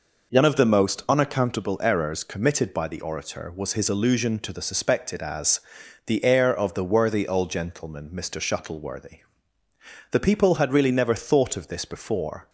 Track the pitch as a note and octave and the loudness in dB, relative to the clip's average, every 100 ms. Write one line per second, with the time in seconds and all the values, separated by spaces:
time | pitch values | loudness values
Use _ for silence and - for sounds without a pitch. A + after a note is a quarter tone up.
0 | _ _ _ B2 D3+ C3+ A#2 G#2 G2 - | _ _ _ 4 6 6 6 6 4 0
1 | - C#3+ C#3 - A#2+ A2+ F#2+ F#2+ A2+ F#2 | 0 2 2 0 0 -2 -4 -2 0 0
2 | D#2 D#2+ - F#2+ B2 D3 A2 E2+ D#2+ D#2+ | -2 -6 -8 -2 0 0 -2 -2 -6 -6
3 | D#2+ D#2 - D#2+ D#2+ F2 G2 A2 G2+ G2+ | -8 -8 -10 -12 -12 -8 -6 -2 -2 0
4 | A#2+ A#2+ A#2 G#2+ - E2+ - - - B2+ | 2 2 0 -4 -6 -10 -6 -4 0 -2
5 | - F2 D#2 D2+ D2 - _ - - - | -2 -8 -8 -4 -2 -2 _ -20 -20 -18
6 | - A2+ B2 C3 B2+ A2 G2+ F#2+ F#2 A2 | -4 0 4 4 4 2 -2 -2 0 2
7 | A2+ G#2 - F#2 F2+ G2 E2+ - E2 D#2+ | 2 0 0 0 0 -4 -6 -8 -12 -12
8 | D2+ F2+ E2+ D#2+ - G2+ - D#2 D2 C2 | -10 -10 -8 -8 -4 -4 -6 -10 -10 -12
9 | - - _ _ _ _ _ _ - - | -16 -20 _ _ _ _ _ _ -20 -20
10 | - - F#3 G#3 G3 D3+ C#3 C#3+ C3+ B2+ | -4 0 2 4 4 4 2 4 4 2
11 | A#2 A2 - D3 B2+ G2 - E2+ - D#2 | 2 0 4 2 4 -2 -8 -10 -10 -12
12 | - G#2 D2+ - - | -6 -4 -4 -8 -16